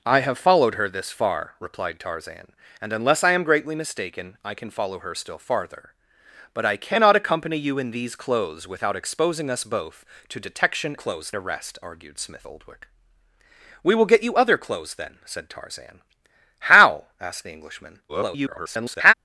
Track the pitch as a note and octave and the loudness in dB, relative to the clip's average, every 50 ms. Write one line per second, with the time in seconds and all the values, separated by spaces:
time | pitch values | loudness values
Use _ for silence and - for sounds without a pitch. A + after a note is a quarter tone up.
0 | _ A#2 C3 C#3 C3 C#3 B2 - - F3+ F#3 E3+ C3 A2+ G2+ G#2 G#2 G2 F#2 F#2+ | _ 4 4 4 4 2 -4 2 4 6 6 6 6 4 2 0 -4 -2 -4 -6
1 | F#2 - - - A#2 G2 E2+ D#2 E2 - _ _ F#2 F2+ - - F#2+ F2 D#2+ D#2+ | -8 -8 -4 -2 0 0 0 -2 -6 -10 _ _ -14 -14 -8 -6 -6 -6 -6 _
2 | - F2+ E2 E2 - E2+ D#2+ F2 F2+ _ _ _ - - - - A2 G#2+ A2 A2 | -8 -8 -8 -8 -10 -14 -18 -18 -20 _ _ _ -20 -20 -16 -14 -8 -6 -4 2
3 | A#2 C3 D#3 - - F3+ F3+ F3+ F3 D3+ D#3 D3+ D3+ D3+ D#3 D#3 D#3 - - - | 6 6 6 6 6 2 2 2 4 2 2 2 2 -4 -8 -8 -8 -8 -8 -8
4 | G2 F2 - F#2 F2+ F#2 G2+ _ - G#2 G#2 - B2 G#2+ - - G#2+ F#2+ F#2+ F2 | -8 -8 -8 -10 -12 -12 -16 _ -12 -12 -10 -10 -12 -10 -6 -6 -4 -4 -6 -8
5 | F2+ F2+ E2+ - - - E2+ D#2 - - B2+ G#2+ F2+ E2 - - - - _ _ | -10 -10 -10 -10 -10 -12 -14 -14 -4 -2 -2 -2 -2 -6 -14 -20 -20 -20 _ _
6 | _ _ _ _ _ - - - - _ _ A#2 A2 - G#3 G3+ - - - A3+ | _ _ _ _ _ -20 -20 -20 -20 _ _ -2 0 0 -2 -2 -4 -2 2 4
7 | A3 G#3 G3+ G3+ G3+ - E3 D#3+ - E3 D#3+ D3+ D3 C#3+ C#3 C#3 C3 A#2+ A2+ A#2+ | 6 6 6 6 2 0 -2 -2 -2 -4 -6 -4 -2 -2 -2 -2 -4 -4 -4 -6
8 | A#2+ A#2+ - - - - B2 A2+ G2+ E2 D#2 E2 E2+ F#2 F#2 F2 A#2 G2+ G2 F#2 | -6 -6 -8 -10 -2 0 0 0 0 -2 -6 -12 -12 -12 -8 -4 -4 -4 -4 -4
9 | - - - - D#3+ F3 E3 D#3 D#3 C3+ B2 - - G#2+ A2+ G2+ D#2+ D#2+ - - | -6 -8 -2 0 0 0 0 -4 -4 -4 -4 -6 -6 -6 -6 -6 -6 -6 -14 -20
10 | _ _ - - _ _ - B2 G2 F#2+ _ - - - - - - D3+ C#3+ - | _ _ -20 -20 _ _ -14 -12 -12 -12 _ -2 -2 -2 0 -4 -6 -6 -8 -6
11 | - A#2 F#2 D#2+ D#2 - - G2+ F#2 F#2 D#2+ D2 - - - - - F2 E2+ E2 | -6 -6 -6 -6 -8 -8 -8 -6 -6 -6 -6 -6 -8 -16 -16 -14 -16 -16 -16 -16
12 | E2 C#2+ D2 - - - E2+ - - B1+ C#2+ D#2 - - - _ - _ _ _ | -20 -18 -14 -14 -14 -14 -14 -18 -18 -18 -18 -18 -20 -20 -20 _ -20 _ _ _
13 | _ _ _ _ _ _ _ _ _ _ _ _ - - - - - E3 A3 A3+ | _ _ _ _ _ _ _ _ _ _ _ _ -20 -20 -20 0 2 4 6 6
14 | A3 F3+ A3+ A3 A3 A#3+ - A#3 B3 A3+ F#3 - - - A2 F2 D#2+ - - - | 6 6 6 4 4 2 2 4 4 4 2 0 0 -6 -8 -6 -6 -12 -10 -10
15 | D#2 C#2 B1+ _ _ - - F2 D#2 _ - - - - - - B1+ - - F2+ | -12 -12 -12 _ _ -12 -12 -12 -12 _ -16 -16 -14 -14 -16 -16 -16 -20 -20 _
16 | _ _ _ _ _ _ _ _ _ _ _ _ - - F3 G3+ G3+ B2 D#2 D2 | _ _ _ _ _ _ _ _ _ _ _ _ 4 8 10 10 10 8 6 -2
17 | - _ _ _ F#2+ F2 E2+ - - F#2 D#2+ D#2 D#2 D#2 - - D#2 D2+ - _ | -10 _ _ _ -10 -10 -10 -10 -14 -14 -16 -16 -16 -18 -18 -18 -18 -20 -20 _
18 | _ _ - F#2 A2 G2+ - C#3+ C#3 C3+ - - E2+ - - A2 A#2 A#2+ - - | _ _ -4 -2 -2 -2 -2 -4 -6 -6 -6 -10 -12 -8 -6 -6 -6 -6 -6 4
19 | - G3 A3 _ | 6 6 6 _